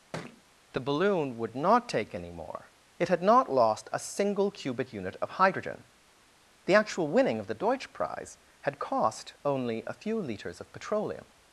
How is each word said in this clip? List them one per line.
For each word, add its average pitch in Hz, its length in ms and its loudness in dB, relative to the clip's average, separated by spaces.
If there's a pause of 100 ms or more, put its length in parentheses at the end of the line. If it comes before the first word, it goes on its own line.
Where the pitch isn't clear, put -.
(720)
The 131 140 -4
balloon 147 500 0
would 113 200 -4
not 202 320 4
take 113 260 -2
any 87 160 -8
more! - 400 -12 (260)
It 170 120 0
had 175 120 2
not 226 300 6
lost 113 400 4
a - 80 -2
single 202 540 0
cubic 123 400 -4
unit 98 280 -6
of - 100 -2
hydrogen! 160 520 2 (840)
The 175 100 4
actual 202 340 2
winning 160 320 2
of 98 80 -8
the 107 100 -4
Deutsch 247 340 -2
prize - 440 -6 (240)
had 139 180 -4
cost - 540 -2 (120)
only 123 400 0
a - 80 -8
few 220 300 -4
litres 101 400 -8
of 98 100 -14
petroleum! 196 540 -4 (280)